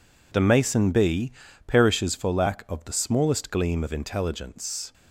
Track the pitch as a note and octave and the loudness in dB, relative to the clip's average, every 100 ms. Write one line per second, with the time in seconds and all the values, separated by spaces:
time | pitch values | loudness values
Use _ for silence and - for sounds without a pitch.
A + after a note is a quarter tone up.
0 | _ _ _ G2+ F#2+ B2 C3 A#2 G2+ A2+ | _ _ _ 0 4 4 2 0 2 4
1 | F#2+ E2+ B2+ - - - - B2 A#2 - | 2 0 -4 -12 -20 -20 0 4 4 2
2 | F#2 - G2 F#2 F#2+ F#2+ - D#2+ - - | -4 -4 -2 0 0 -2 -10 -12 -8 -8
3 | - A#2 D3+ C#3+ - F#2+ F2 E2+ D#2 D2+ | -2 0 0 -2 -4 -2 0 -2 -4 -6
4 | D2 G2+ F2 D2 B1+ - - - - _ | -6 -4 -4 -6 -12 -12 -12 -10 -12 _
5 | _ | _